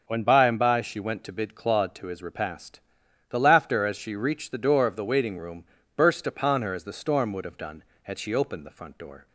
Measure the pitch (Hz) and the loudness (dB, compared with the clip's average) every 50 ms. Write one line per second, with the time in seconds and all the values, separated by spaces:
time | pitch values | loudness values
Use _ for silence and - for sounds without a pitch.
0 | _ - 113 113 107 113 131 139 131 123 113 107 120 120 120 120 113 - - 110 | _ -4 -4 -2 4 6 6 6 6 6 4 2 2 2 2 2 -2 -4 -10 -6
1 | 98 110 110 101 - - 92 101 110 104 - - - 113 113 107 98 87 _ - | -4 -4 -6 -6 -8 -12 -6 -6 -6 -6 -8 -6 -2 2 2 2 0 -2 _ -12
2 | - 90 87 85 87 85 _ - 107 95 85 - - - - - _ _ _ _ | -10 -10 -10 -10 -10 -12 _ -6 -6 -6 -6 -12 -16 -20 -20 -20 _ _ _ _
3 | _ _ _ _ _ _ - 123 131 143 165 156 - - 131 107 101 104 98 - | _ _ _ _ _ _ -2 4 6 8 8 8 6 2 0 0 0 0 -2 -4
4 | - 113 104 101 113 139 156 - - - - 120 110 135 147 139 127 113 90 101 | -8 -8 -6 -4 -2 -4 -4 -4 -8 -10 -10 -2 2 4 4 4 4 2 0 -4
5 | 101 104 127 139 123 110 95 87 82 85 85 85 - _ _ _ _ _ _ - | -4 0 0 0 0 -2 -6 -8 -10 -10 -10 -12 -16 _ _ _ _ _ _ 4
6 | 151 170 - - - 147 - - 139 139 139 131 113 98 92 87 82 101 95 - | 4 4 4 2 -8 -8 -6 -2 0 0 0 0 0 -2 -4 -6 -8 -10 -12 -8
7 | - - 147 143 123 107 98 95 87 87 78 - - 78 78 80 - _ _ _ | -2 0 0 0 0 0 -4 -6 -8 -10 -10 -10 -12 -12 -12 -14 -20 _ _ _
8 | _ - 98 - - 113 110 131 143 139 - 85 71 73 _ - 95 73 69 _ | _ -10 -10 -8 -6 -2 -2 -2 -2 -2 -4 -10 -10 -16 _ -14 -16 -16 -14 _
9 | 80 73 69 64 - _ | -16 -16 -16 -18 -20 _